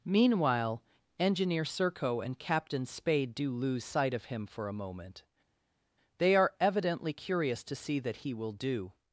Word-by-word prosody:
Meanwhile 150 - +4 0.4
Engineer 180 -3 +2
Serko 135 -4 -1
and 130 +2 -6
Captain 155 -5 -1
Spade 140 -2 0
do 140 +3 -2
lose 125 -1 -2
sight 135 -4 +1
of 120 - -4
him 115 -5 -6
for 105 +1 -7
a 100 - -6
moment. 95 -2 -10 0.9
They 185 +3 +6
are 190 0 +6
evidently 180 -5 +2
curious 150 -5 -1
to 140 - -7
see 145 +2 -3
that 115 -4 -5
he 140 - -5
will 110 -2 -6
do. 105 -4 -4
135 Hz, 160 wpm, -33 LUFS, 115-170 Hz, 0.9 s, They